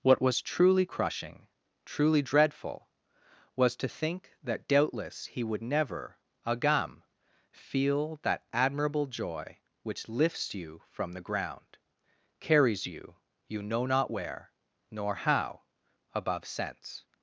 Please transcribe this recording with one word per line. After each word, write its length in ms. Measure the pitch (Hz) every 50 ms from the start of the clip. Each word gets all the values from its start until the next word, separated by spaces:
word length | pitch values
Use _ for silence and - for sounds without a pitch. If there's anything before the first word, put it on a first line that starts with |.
| -
What 180 | 131 131 -
was 200 | 131 127 123 -
truly 440 | - - - - 180 185 190 185 185
crushing, 600 | 180 - - 104 82 - - - 80 - - - _ _ _ _ _ _ _ _
truly 380 | - - - 147 156 156 151 139
dreadful, 640 | - - 147 151 151 - - - 73 - - _ _ _ _ _ _ _ _ _ _ - - - _ _
was 200 | - 127 123 -
to 120 | - -
think 440 | 127 - - 156 160 175 185 - - _ _ -
that 240 | 127 110 - -
doubtless 600 | - 139 143 151 - - 113 90 80 - - -
he 160 | - - 131 117
would 200 | 110 110 101
never 560 | 113 120 143 156 151 120 90 76 62 57 - _ _ _ _ _ _
agam 540 | 117 120 120 131 143 151 139 90 - 65 80 _ _ _ _ _ _ _ _ _ _
feel 680 | _ - - - - 135 135 139 143 143 151 160 160 147 -
that 200 | 110 90 - _ _ -
admirable 540 | 117 127 139 139 143 147 147 143 151 147
joy 500 | 135 120 - 107 90 82 78 78 - - _ _ _ _ _ _
which 240 | 113 104 - -
lifts 480 | - 110 120 151 170 - - - - -
you 280 | 95 85 80 80 82 -
from 240 | _ _ - 98 87
the 160 | 87 92 90
ground, 520 | - 104 101 92 80 71 - _ _ - _ _ _ _ _ _ _ _ _ _ _ _ _
carries 480 | - - 160 151 139 120 107 - -
you, 280 | 90 82 76 - - - _ _ _ _ _ _ _
you 120 | 107 107
know 240 | 101 104 113 117 127
not 240 | 131 131 135 139 -
where, 420 | 117 98 87 78 71 - - - _ _ _ _ _ _ _ _
nor 260 | 107 107 104 104 98
how, 480 | - - 151 147 117 78 60 - - _ _ _ _ _ _ _ _ _ _ _
above 300 | 110 92 95 90 85 -
sense. 580 | - - - 101 73 64 _ - - - - _ _ _ _